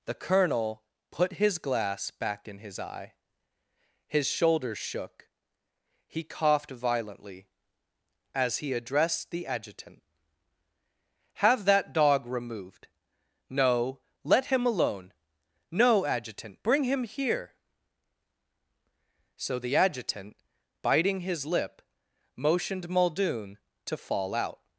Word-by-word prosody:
The - - -3
colonel 120 - +1 0.3
put 180 +3 +1
his 205 0 +2
glass 125 -10 -2
back 105 +1 -5
in 100 -2 -11
his 100 -3 -10
eye. - - -9 0.9
His 150 -2 +1
shoulders 155 -10 +2
shook. - - -7 0.8
He 160 - -5
coughed 150 -2 +1
violently 105 -6 -4 0.9
as 130 -2 +1
he 145 -3 -3
addressed 140 +7 0
the 175 0 -5
adjutant: - - -8 1.3
"Have 240 -6 +4
that 200 -1 +4
dog 145 -4 +5
removed 120 -6 -7 0.6
no, 130 -1 +1 0.2
let 260 - +4
him 255 -2 +1
alone 105 - 0 0.6
no, 220 0 +5
adjutant, 110 -5 -5
bring 270 +5 +3
him 260 0 +1
here!" 270 - -2 1.8
So 125 -1 -3
the 125 +3 -2
adjutant, 125 - 0 0.4
biting 190 +4 +3
his 175 -5 -3
lip, 160 - -2 0.6
motioned 175 +5 0
Muldoon 170 - 0 0.3
to - - -4
fall 95 -1 -3
out. - - -3
145 Hz, 105 wpm, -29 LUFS, 115-185 Hz, 1.8 s, dog